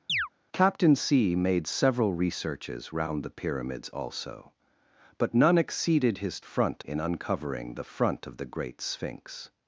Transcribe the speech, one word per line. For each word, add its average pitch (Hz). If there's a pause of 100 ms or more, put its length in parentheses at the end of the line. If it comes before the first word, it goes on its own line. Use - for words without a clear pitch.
(520)
Captain 185
C 113
made 90
several 120
researches 80
round 78
the 69
pyramids 65
also, 60 (680)
but 117
none 160
exceeded 127
his 98
front -
in 76
uncovering 71
the 69
front 90
of 64
the 71
great 65
sphinx. - (180)